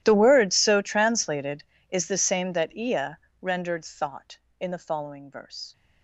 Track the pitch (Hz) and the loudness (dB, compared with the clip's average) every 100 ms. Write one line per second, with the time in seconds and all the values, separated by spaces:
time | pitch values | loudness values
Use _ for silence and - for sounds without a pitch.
0 | - 208 220 285 196 - - 202 196 208 | 6 6 8 6 6 2 2 2 2 0
1 | 220 233 - 147 139 147 - _ _ 185 | 2 0 -4 -6 -6 -10 -14 _ _ -6
2 | - 185 - 185 185 170 160 190 240 175 | -2 -2 0 -2 -2 -2 -4 -4 -4 -2
3 | 139 156 _ _ 185 180 175 170 160 - | -4 -10 _ _ -6 -4 -4 -6 -8 -8
4 | 143 135 _ - _ _ 185 175 - 156 | -8 -8 _ -20 _ _ -8 -8 -6 -8
5 | 147 143 139 127 - - - _ _ _ | -8 -14 -16 -18 -16 -16 -18 _ _ _